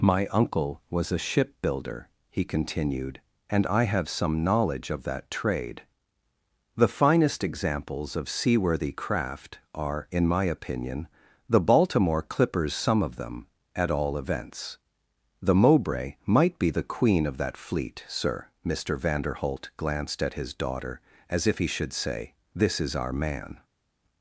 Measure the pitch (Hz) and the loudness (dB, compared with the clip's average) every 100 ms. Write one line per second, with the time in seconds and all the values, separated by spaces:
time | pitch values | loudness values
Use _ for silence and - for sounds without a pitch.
0 | 98 95 98 101 113 85 71 71 _ 87 | 6 4 0 2 2 0 -2 -6 _ -4
1 | 82 87 - - 131 _ 82 67 64 58 | -2 -4 0 0 0 _ -4 -4 -6 -12
2 | - _ _ - 90 80 76 - 73 65 | -14 _ _ -4 -2 -2 -2 -2 -2 -2
3 | 65 65 _ _ _ 104 98 104 113 101 | -6 -10 _ _ _ 0 2 2 2 0
4 | 78 - 82 80 85 110 95 67 - 73 | -2 -2 0 2 2 2 2 -2 -6 -6
5 | 69 65 _ - 110 82 60 - _ _ | -4 -8 _ -4 -2 -2 -6 -12 _ _
6 | _ _ _ _ _ _ _ - 113 - | _ _ _ _ _ _ _ 2 2 6
7 | 151 165 151 - 90 - 87 73 73 69 | 4 6 4 2 -4 -2 -2 -2 -4 -6
8 | 76 85 73 - 131 117 92 80 76 - | -4 -6 -6 -2 2 4 2 0 -2 -6
9 | - 98 65 69 - - _ 78 73 76 | -4 -4 -4 -8 -16 -20 _ -6 -4 -4
10 | - 90 85 87 95 78 - 64 62 67 | -2 2 2 2 0 -2 -6 -6 -4 -6
11 | 85 _ _ _ - 110 87 123 180 120 | -8 _ _ _ 2 4 6 4 4 2
12 | 90 80 - - 127 90 76 - - 110 | 2 2 -2 0 0 2 -2 -2 0 2
13 | 76 62 60 60 - _ _ - 85 73 | 0 -4 -10 -10 -14 _ _ -4 0 0
14 | 73 71 67 71 57 - - - _ _ | 0 -2 -4 -4 -6 -12 -14 -14 _ _
15 | _ _ _ _ 85 92 120 156 87 62 | _ _ _ _ 4 6 8 6 4 -4
16 | 67 - - 113 175 - 87 80 - - | -6 -8 2 4 4 2 0 0 -4 0
17 | 120 92 76 67 67 - - 87 64 - | 4 4 2 -2 -6 -6 -4 -4 -4 -10
18 | - - 76 50 - _ 80 78 - 71 | -12 -4 -4 -4 -10 _ -6 -4 -4 -2
19 | 82 73 69 69 71 67 - - 76 76 | 0 0 -2 -4 -4 -6 -12 -6 -4 -2
20 | 69 - 73 - 67 - 67 64 64 64 | -6 -4 -4 -4 -8 -4 -4 -4 -8 -12
21 | _ _ _ 87 107 - 82 - 73 - | _ _ _ 0 0 0 -2 -2 -6 -4
22 | - 57 57 _ _ 90 101 - 73 67 | -6 -6 -10 _ _ 0 0 2 -2 -2
23 | 62 67 78 67 50 - _ _ _ _ | -4 -2 -2 -4 -10 -16 _ _ _ _
24 | _ _ | _ _